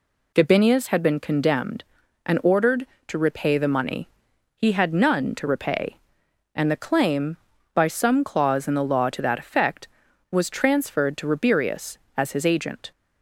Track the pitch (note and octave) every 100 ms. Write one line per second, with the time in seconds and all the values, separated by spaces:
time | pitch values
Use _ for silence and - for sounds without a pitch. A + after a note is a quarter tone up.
0 | _ _ _ - D#3 F#3+ A3 B3+ - F3+
1 | E3 D3 - D3 D3 C3+ - - - _
2 | _ _ - E3+ F3 G3 A#3 C4 C4 _
3 | - D#3+ D#3 - D#3 D3 C#3+ C3+ C3 -
4 | F3 _ _ _ _ _ A3 G3 F3 E3
5 | C#4 F#3 C3 - D3 C3+ - - - -
6 | _ _ _ _ _ - D#3 D#3 - E4
7 | G3+ C#3+ D3 E3 _ _ _ - D#3+ -
8 | A#3 C4 C#4 - C#3+ C3+ C#3+ C#3+ C#3 C3+
9 | B2+ - C3+ A#2+ - - C#3+ - - _
10 | _ _ _ F3+ F3 - C4+ C#4+ - -
11 | C#3+ C#3 D3 D3 A#3+ F#3 A2+ - - -
12 | _ - C#3 C#3+ E3 E3 - B2+ - _
13 | _ _